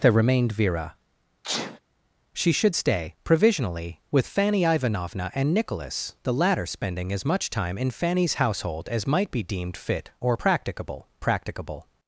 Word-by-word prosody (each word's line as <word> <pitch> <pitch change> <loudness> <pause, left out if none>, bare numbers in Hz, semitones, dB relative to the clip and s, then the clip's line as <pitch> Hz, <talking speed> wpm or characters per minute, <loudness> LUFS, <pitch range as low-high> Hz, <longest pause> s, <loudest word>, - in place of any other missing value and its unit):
There 115 -4 +7
remained 125 0 +4
Vera. 95 -7 -1 1.4
She 170 - +2
should 205 +2 +3
stay, 85 - 0
provisionally, 110 - +2
with 135 -4 +4
Fanny 200 -2 +2
Ivanovna 105 - 0
and 135 +3 +1
Nicholas, 220 +3 -2
the 125 - 0
latter 180 +8 +2
spending 90 0 -4
as 100 - -3
much 185 +7 0
time 95 -4 -2
in 130 +3 -1
Fanny's 175 +4 +1
household 90 -7 -1
as 115 -3 -2
might 180 +9 +2
be 120 -4 -2
deemed 90 -2 -5
fit - - -4
or 120 -2 +1
practicable 115 - -1
practicable. - - -3
120 Hz, 145 wpm, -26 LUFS, -, 1.4 s, There